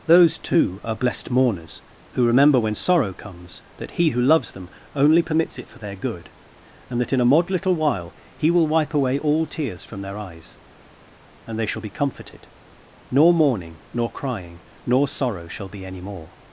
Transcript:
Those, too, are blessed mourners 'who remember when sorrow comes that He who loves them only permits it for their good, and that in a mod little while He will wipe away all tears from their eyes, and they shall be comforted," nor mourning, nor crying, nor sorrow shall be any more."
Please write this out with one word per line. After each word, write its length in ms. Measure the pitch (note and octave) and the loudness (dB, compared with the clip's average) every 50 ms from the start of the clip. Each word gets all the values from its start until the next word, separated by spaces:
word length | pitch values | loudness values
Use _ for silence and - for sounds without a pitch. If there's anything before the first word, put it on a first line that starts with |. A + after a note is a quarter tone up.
| _ | _
Those, 300 | - E3 F3+ F3 D#3+ - - | 6 6 8 8 6 4 -4
too, 420 | - - F3 E3+ C3+ F#2 F#2 G2+ - | -4 2 2 4 4 2 -2 -6 -4
are 120 | A2+ A2+ | -6 -2
blessed 340 | G#2+ A#2+ B2 - - - - | 0 0 -2 -2 -2 -6 0
mourners 540 | A#2+ B2+ C3 B2 G2+ E2+ E2 D#2+ - - - - - - - - - | 2 4 4 4 2 -2 -6 -12 -16 -18 -18 -20 -20 -20 -20 -8 -2
'who 120 | B2+ A#2+ | 2 2
remember 340 | A#2 A#2 C3 C#3+ D3+ C#3 B2+ | 4 4 6 6 6 4 4
when 140 | A2 G#2+ G#2+ | 2 0 -2
sorrow 400 | - - - F#3 E3 A#2 G2 F#2 | -2 0 2 2 2 2 0 -4
comes 480 | - - G2+ F2+ F2 F2 F2 - - - - - | -8 -12 -12 -12 -12 -14 -16 -16 -18 -18 -20 -12
that 140 | - A2+ - | -12 -12 -8
He 180 | - - F3 D#3 | -2 0 0 2
who 120 | A#2 B2 | 2 2
loves 300 | B2 C3+ D#3 D#3+ B2 - | 4 4 4 2 2 -4
them 180 | - G2 F2+ F2 - - - - - | -12 -12 -12 -12 -16 -20 -20 -10 -2
only 260 | D3 C#3 D3+ D#3 E3+ | 2 4 4 4 4
permits 380 | E3 - D#3+ D#3+ D#3+ - - - | 2 2 0 0 -2 -2 -6 -14
it 100 | A#2 - | -14 -14
for 80 | - | -14
their 180 | - A2+ G2+ G2+ | -10 -10 -10 -8
good, 360 | F#2+ B2 B2+ G#2+ G#2+ - - - - - - - - - - - - - - | -4 -4 -4 -4 -6 -10 -18 -20 -20 -20 -20 -20 -20 -20 -20 -20 -20 -10 -6
and 100 | B2+ A#2+ | -2 -2
that 140 | A#2+ - C#3 | 0 0 0
in 80 | B2+ | 2
a 40 | B2 | 4
mod 260 | A#2+ C#3 E3 E3+ - | 4 4 4 2 0
little 240 | F#3+ E3+ - F#3+ F3+ | -2 -2 0 0 0
while 400 | D#3 D#3 D3 A2+ F#2 F2 E2 - - - - - | 2 0 -2 -2 -2 -6 -10 -14 -18 -20 -20 -8
He 140 | - D3+ E3 | -2 0 2
will 180 | E3+ F3 E3 | 2 2 2
wipe 280 | D3+ D#3 D#3+ D#3 D3 - | 2 2 0 0 0 0
away 240 | D3 C3+ B2+ C3 C#3 | 0 0 0 -2 0
all 260 | - D3+ D3+ D#3+ D#3+ | 0 0 0 0 0
tears 380 | D3 - - D3+ A2+ F#2 F2+ - | -2 -4 -6 -4 -4 -6 -8 -10
from 180 | - - G2 | -10 -10 -8
their 160 | G2 F#2+ G2 | -8 -8 -8
eyes, 400 | G#2+ G#2 F#2 E2 E2 - - - - - - - - - - - - - - - - - - - - - | -8 -8 -10 -12 -14 -16 -18 -20 -20 -20 -20 -20 -20 -20 -20 -20 -20 -20 -20 -20 -20 -20 -20 -20 -18 -10
and 120 | - A2+ A2 | -6 -4 -2
they 80 | A2+ | -2
shall 160 | G#2+ - A2+ | -2 -4 -6
be 80 | G#2 G#2 | -8 -8
comforted," 580 | - - D3 C#3 - - G2+ - - - - - - - - - - - - - - - - - | -4 -2 -2 -2 -2 -6 -14 -14 -14 -18 -20 -20 -20 -20 -20 -20 -20 -20 -20 -20 -20 -20 -10 -2
nor 220 | B2+ C3+ D#3 E3+ | 2 4 6 6
mourning, 460 | F3 E3 D#3 C#3+ A#2+ G2 E2+ E2 D#2+ D#2 - - - | 6 4 4 2 2 0 -6 -10 -14 -16 -18 -6 -2
nor 180 | A#2+ A#2 A#2 | -2 -2 -2
crying, 480 | - - - C3+ A#2+ G2 F2 E2+ E2+ E2+ - - - - - | -4 -6 -6 -4 -4 -6 -8 -10 -14 -16 -20 -20 -20 -10 -2
nor 240 | B2+ B2 C3 C#3+ C3+ | 0 2 2 2 0
sorrow 400 | - - C#3 B2 G#2 F2 E2+ E2+ | -2 -2 -2 -2 -2 -4 -8 -10
shall 220 | - - G2+ F#2 | -8 -8 -8 -8
be 160 | F#2+ G2 F#2+ | -8 -10 -8
any 160 | F#2 F#2 F#2 | -8 -8 -8
more." 320 | F2+ G2+ G2+ F2 D#2+ D#2 - - - - | -8 -8 -8 -8 -10 -12 -18 -20 -20 -20